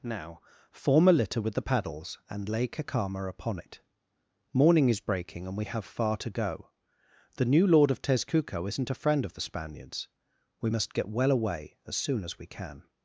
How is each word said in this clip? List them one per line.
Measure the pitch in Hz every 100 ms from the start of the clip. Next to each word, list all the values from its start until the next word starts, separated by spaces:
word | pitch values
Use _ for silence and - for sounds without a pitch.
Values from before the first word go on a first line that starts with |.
"Now, | 120 107 82 82 _ _ _
form | - - 143 180
a |
litter | 165 107 117
with | 107
the | 104
paddles | - 127 90 76 87 - _
and | 104 101
lay | 113 123
Cacama | - - 123 98 95 95
upon | - 117 95
it. | - - _ _ _ _ _ _ _
Morning | 127 151 165 131
is | 113
breaking, | - 92 87 87 92
and | 98
we | 104
have | 117 -
far | - 110 110
to | 113
go. | 101 101 80 - _ _ _ _ _ _ -
The | 123
new | 147 196
Lord | 160 143
of | 127
Tezcuco | - 131 - 160 151 87 95
isn't | - 127
a | 135
friend | 151 151
of | 101
the | -
Spaniards. | - 85 78 69 65 - - _ _ _ _ _
We | 117
must | 110 -
get | - 104
well | 107 135
away, | 131 110 80 76 _ -
as | -
soon | - 123
as | 85 -
we | 85
can." | - 85 71 _ _